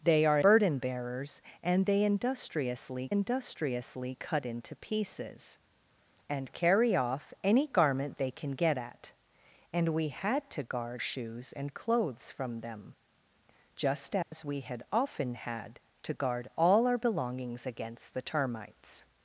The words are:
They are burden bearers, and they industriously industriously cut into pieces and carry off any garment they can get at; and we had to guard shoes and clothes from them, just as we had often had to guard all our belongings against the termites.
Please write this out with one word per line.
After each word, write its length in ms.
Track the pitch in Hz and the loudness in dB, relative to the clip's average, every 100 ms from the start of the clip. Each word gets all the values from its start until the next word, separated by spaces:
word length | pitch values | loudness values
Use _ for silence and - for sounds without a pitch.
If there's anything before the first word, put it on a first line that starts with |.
They 220 | 156 156 | 6 6
are 140 | 156 151 | 6 6
burden 380 | 196 220 202 139 | 8 8 6 2
bearers, 600 | 127 127 123 127 143 - - - | -2 -4 -4 -6 -8 -12 -18 -6
and 220 | 175 180 | 2 2
they 180 | 190 202 | 4 4
industriously 1080 | 208 202 247 262 - 160 127 123 - 127 131 | 4 2 0 -2 -4 -2 -2 -2 -4 -6 -2
industriously 1080 | 202 202 254 254 - 147 123 120 131 127 127 | 0 0 -2 -4 -4 -2 -2 -4 -6 -6 -6
cut 280 | - 156 127 | -2 -2 -2
into 280 | 117 - | -6 -8
pieces 840 | - - 214 208 - 110 107 - - _ _ _ _ _ _ - | -14 -4 -2 -2 -6 -10 -10 -14 -14 _ _ _ _ _ _ -6
and 240 | 143 135 | -4 -4
carry 440 | - 170 202 240 170 | 0 4 6 4 2
off 360 | 123 139 - - | 2 -2 -6 -4
any 240 | 190 233 302 | 4 4 4
garment 500 | - 151 135 143 - | 4 4 4 -2 -2
they 140 | 131 | -4
can 200 | - 143 | -2 -6
get 240 | 135 165 135 | 0 2 2
at; 360 | 120 - - _ _ _ _ _ _ | -4 -12 -18 _ _ _ _ _ _
and 180 | 175 165 | 2 2
we 180 | 160 156 | 2 0
had 420 | - 196 269 - | -2 0 0 -2
to 140 | - | -6
guard 380 | 123 123 117 120 | -4 -4 -4 -4
shoes 540 | - 135 113 117 135 | -4 -4 -6 -6 -10
and 220 | - 143 | -6 -6
clothes 580 | - - 233 175 120 - | -6 0 2 2 -4 -12
from 280 | - 127 117 | -6 -4 -4
them, 340 | 117 107 101 - _ _ _ _ _ _ _ - | -8 -10 -14 -20 _ _ _ _ _ _ _ -2
just 400 | 139 143 - 196 | -2 -2 -2 -4
as 280 | - - | -4 -6
we 160 | 147 143 | -6 -6
had 240 | 127 120 - | -4 -8 -2
often 440 | 220 269 - 127 | -2 -2 -2 -4
had 460 | 120 - 117 101 - _ _ | -4 -6 -8 -8 -16 _ _
to 100 | - | -8
guard 340 | 139 131 120 120 - | -2 -2 -2 -6 2
all 300 | 170 208 247 | 4 6 4
our 120 | 247 | 2
belongings 680 | 240 185 123 127 123 120 131 | 0 0 -2 -2 -6 -6 -6
against 480 | 117 113 117 - | -6 -8 -8 -8
the 80 | 127 | -8
termites. 840 | - 156 131 117 107 - - - - _ | -2 0 0 -2 -10 -16 -12 -12 -12 _